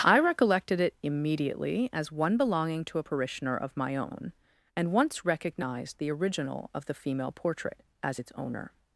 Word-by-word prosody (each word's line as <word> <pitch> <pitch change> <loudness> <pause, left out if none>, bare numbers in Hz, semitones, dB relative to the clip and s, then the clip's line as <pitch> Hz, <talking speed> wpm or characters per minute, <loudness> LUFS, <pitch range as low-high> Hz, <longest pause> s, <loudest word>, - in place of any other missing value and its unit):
I - - +11
recollected 220 - +5
it 175 - +3
immediately 150 - 0
as 155 0 -2
one 155 +7 +3
belonging 160 -11 +2
to 165 - -5
a 160 - 0
parishioner 130 -3 -2
of 135 0 -6
my 135 0 -1
own, 135 - -6 0.4
and 170 +1 +1
once 270 - +3
recognized 160 -7 -2
the 150 0 -2
original 160 -2 -2
of 140 +1 -6
the 150 - -4
female 135 -1 -3
portrait 170 -3 -3 0.2
as 135 -2 -2
its 120 - -9
owner. - - -7
155 Hz, 170 wpm, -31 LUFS, 135-180 Hz, 0.4 s, I